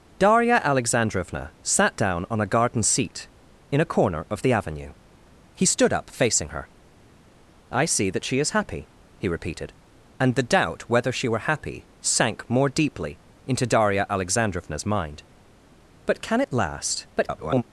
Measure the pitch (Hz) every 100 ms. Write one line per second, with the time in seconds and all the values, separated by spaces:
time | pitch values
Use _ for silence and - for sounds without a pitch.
0 | - - 196 226 233 240 147 135 117 123
1 | 110 95 87 71 67 - - - 196 -
2 | 101 87 92 110 101 117 120 117 104 -
3 | 101 - - - - - - 143 165 -
4 | 123 78 - 107 131 113 82 76 71 -
5 | - - - - - - 190 - 247 90
6 | - - 123 - 76 71 - - - -
7 | - - - - - - - 123 165 -
8 | 98 87 - 131 151 214 202 78 - -
9 | - - 98 82 - 76 71 - - -
10 | - - 131 123 123 190 98 78 - 120
11 | 131 - 123 110 - 151 - 62 - -
12 | - - 123 98 - 120 139 - 151 -
13 | 78 - - - - 127 120 117 104 98
14 | 98 101 90 117 110 87 - 76 101 104
15 | 78 76 - - - - - - - -
16 | - - - 233 - 123 87 71 - -
17 | - - 220 - - 127 -